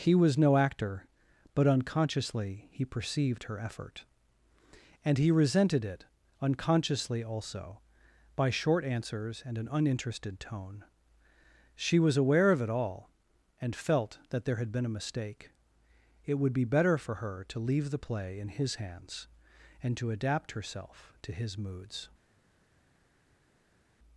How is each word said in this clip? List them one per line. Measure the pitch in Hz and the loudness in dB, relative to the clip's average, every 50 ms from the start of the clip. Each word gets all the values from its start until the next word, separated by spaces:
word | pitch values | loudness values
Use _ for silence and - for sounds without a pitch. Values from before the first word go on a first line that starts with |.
He | - 170 180 | 6 6 6
was | 180 170 160 131 | 8 6 6 6
no | 147 156 143 139 | 6 6 6 8
actor, | 135 139 135 - - 110 101 98 98 - _ _ _ _ _ _ _ _ _ _ | 6 4 2 0 -4 -6 -6 -6 -10 -14 _ _ _ _ _ _ _ _ _ _
but | 143 139 | 4 4
unconsciously | 143 135 131 127 - - 160 160 143 - 139 120 - - 117 104 98 95 101 - - | 6 6 4 2 0 0 0 0 0 0 -4 -4 -4 -4 -6 -6 -6 -8 -12 -14 -18
he | _ - 131 | _ -8 -6
perceived | 127 - 123 - - - 151 143 131 120 - - | -6 -4 -8 -6 -4 -2 -2 -2 -2 -2 -4 -8
her | - 110 101 | -10 -10 -8
effort; | 110 110 - - - - _ - - _ _ _ _ _ _ _ _ _ _ _ _ _ - - - _ - _ _ | -10 -10 -10 -12 -14 -14 _ -20 -20 _ _ _ _ _ _ _ _ _ _ _ _ _ -20 -20 -20 _ -20 _ _
and | 151 143 131 | 0 2 4
he | 147 165 | 4 4
resented | 160 160 151 131 120 190 202 185 156 131 107 | 6 6 4 4 4 4 4 4 2 0 -2
it, | 101 90 - - _ _ _ _ _ _ _ | -4 -10 -12 -16 _ _ _ _ _ _ _
unconsciously | 139 135 135 - - - 165 165 151 - 147 120 - - 120 117 113 | -2 -2 -2 -2 2 2 2 2 2 0 -2 -4 -2 -4 -6 -6 -6
also, | 110 113 110 - - - 98 92 92 101 - _ _ _ _ _ _ _ _ _ _ _ | -6 -8 -8 -8 -8 -10 -10 -12 -12 -16 -18 _ _ _ _ _ _ _ _ _ _ _
by | - 135 131 | 0 0 2
short | 113 - - 156 160 180 143 | 2 0 2 2 2 2 2
answers | 135 123 117 113 - 117 107 107 113 110 - - | -2 -4 -4 -4 -6 -8 -8 -8 -8 -10 -10 -10
and | 127 117 113 | -8 -6 -6
an | 113 113 | -6 -4
uninterested | 135 151 151 147 131 123 - 120 110 - - 107 95 - | 0 0 2 2 2 0 -4 -6 -8 -8 -10 -10 -10 -10
tone. | - - 113 101 95 95 98 101 - _ _ _ _ _ _ _ _ _ _ _ _ _ _ _ _ _ _ | -12 -12 -10 -10 -10 -12 -14 -18 -18 _ _ _ _ _ _ _ _ _ _ _ _ _ _ _ _ _ _
She | - - - 170 170 | -8 -2 4 4 6
was | 165 156 131 | 6 6 4
aware | 143 135 131 147 165 190 202 | 4 4 4 6 6 6 6
of | 185 135 120 | 4 4 2
it | 107 | -2
all, | 110 123 120 98 90 92 - _ _ _ _ _ _ _ _ _ _ _ | -2 -2 -2 -4 -6 -10 -18 _ _ _ _ _ _ _ _ _ _ _
and | 127 123 110 | -6 -6 -6
felt | - - - 160 135 110 - - - - _ | -4 0 2 2 2 2 -2 -10 -20 -10 _
that | - 123 - | -6 -4 -2
there | - 123 107 | -2 -2 -2
had | 120 110 | -2 -4
been | 104 123 123 | -2 -2 -2
a | 117 110 | -2 -4
mistake. | 104 - - - 127 107 104 104 _ - - _ _ _ _ _ _ _ _ _ _ _ _ _ _ _ | -6 -8 -6 -6 -6 -6 -6 -10 _ -20 -20 _ _ _ _ _ _ _ _ _ _ _ _ _ _ _
It | - 143 | -2 0
would | 139 139 135 | 2 2 2
be | 120 131 123 | 4 2 2
better | 110 131 151 170 180 170 | 4 4 4 4 4 2
for | 139 - - 113 | 2 -2 -6 -8
her | 98 117 104 95 92 95 - | -6 -6 -8 -8 -10 -12 -8
to | - 117 | -6 -4
leave | 113 123 135 147 147 143 | 0 0 0 0 0 -2
the | 143 143 | -4 -6
play | - - 123 104 95 92 95 101 | -4 -4 -4 -4 -4 -6 -8 -8
in | 104 101 | -8 -8
his | - - 143 127 - | -4 -2 -2 -2 -2
hands, | - 104 90 87 87 90 - - - - _ - _ _ _ _ - - - - - | -6 -8 -10 -10 -14 -14 -14 -14 -14 -14 _ -20 _ _ _ _ -20 -20 -20 -16 -6
and | - 123 120 | -4 -4 -2
to | - 123 117 | -2 -2 -4
adapt | 110 101 131 135 147 156 - - | -2 -2 0 0 0 0 -2 -6
herself | - 113 98 - - 101 92 - - - - - - _ | -10 -10 -10 -8 -12 -12 -14 -14 -20 -20 -20 -20 -20 _
to | - - | -12 -10
his | 87 87 120 107 98 107 | -6 -6 -6 -6 -6 -6
moods. | 104 95 92 90 95 110 - - - - - _ _ _ _ _ _ _ _ _ _ _ _ _ _ _ _ _ _ _ _ _ _ _ _ _ _ _ _ _ _ _ _ _ _ _ _ _ _ _ _ | -8 -8 -8 -10 -14 -12 -12 -14 -14 -14 -20 _ _ _ _ _ _ _ _ _ _ _ _ _ _ _ _ _ _ _ _ _ _ _ _ _ _ _ _ _ _ _ _ _ _ _ _ _ _ _ _